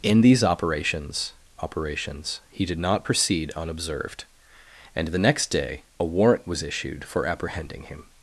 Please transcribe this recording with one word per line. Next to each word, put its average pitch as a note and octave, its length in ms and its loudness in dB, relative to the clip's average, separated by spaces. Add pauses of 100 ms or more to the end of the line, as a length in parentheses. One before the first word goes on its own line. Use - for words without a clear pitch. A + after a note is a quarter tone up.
In A2 180 6
these A#2+ 220 8
operations D#2+ 880 -2 (260)
operations D2+ 880 -8
he - 160 -2
did E2+ 140 -4
not F2+ 260 0
proceed D#2+ 540 0
unobserved, E2 680 -6 (720)
and D#2+ 140 -2
the F2 100 0
next B2+ 280 4
day C2+ 360 -2 (160)
a E2+ 60 0
warrant F#2+ 420 4
was E2 160 -4
issued C#2 400 -8
for C#2 240 -4
apprehending E2+ 560 -6
him. - 260 -16 (140)